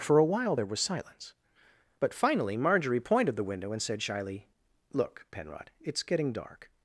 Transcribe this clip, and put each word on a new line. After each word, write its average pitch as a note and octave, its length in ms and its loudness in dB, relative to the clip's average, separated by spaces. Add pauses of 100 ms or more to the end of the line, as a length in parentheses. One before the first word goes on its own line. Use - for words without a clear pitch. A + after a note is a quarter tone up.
For D3+ 160 6
a D#3 80 8
while G3+ 300 0
there A#2+ 120 2
was G#2 140 -4
silence; - 560 -6 (640)
but C3 120 2
finally D3 460 2
Marjorie C#3+ 420 4
pointed G#3 360 2
the G#2+ 80 -2
window G2 280 -4
and A2 100 -4
said G#2+ 200 -4
shyly: G2 460 -6 (440)
"Look, - 380 -2
Penrod, D2+ 400 -12 (100)
it's - 220 -6
getting D3+ 320 -2
dark. - 360 -12 (140)